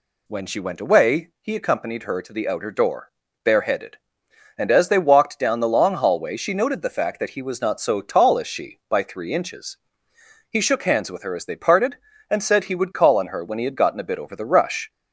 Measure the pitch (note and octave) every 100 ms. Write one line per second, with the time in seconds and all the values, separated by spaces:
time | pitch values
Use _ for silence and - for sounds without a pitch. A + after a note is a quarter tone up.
0 | _ _ _ G#2 F#2+ G#2 F#2 F2 A#2 G3+
1 | A#2 D#3 E3 _ - G#3+ G#3+ A#2 A2+ A#2
2 | G#2+ F2+ - G#2+ G#2 F2 G#2 G2 G#2 B1+
3 | - _ _ _ - G#2+ A2+ F2+ A1 -
4 | _ _ _ _ _ - G2+ B2+ F3+ G3
5 | D3 C#3 D3 - A#2+ A#2 A#2 A2+ F3+ E3+
6 | A#2 E2+ D#2 G#2 - F#3+ B3+ A#3 G#2+ -
7 | F2 - G#2 - C3 A#2+ A2+ G2 - G#2
8 | - F#3 B3 G2 D#2 - C#2+ - _ G#2
9 | F#2+ F#2+ E2+ D#3 F3+ - - - _ _
10 | _ _ _ _ _ A3 G3+ C4+ F#3 B2
11 | F#2 F2+ G2 F2 - E2 - F3+ B3+ -
12 | _ _ _ G#3 - G#3 - F3+ F#3 -
13 | D#3 A2 F2+ F#2 F2 A2 B2 C3+ F#2 F#2+
14 | F#2 E2+ D2 G2 A2+ E3+ - - - _
15 | _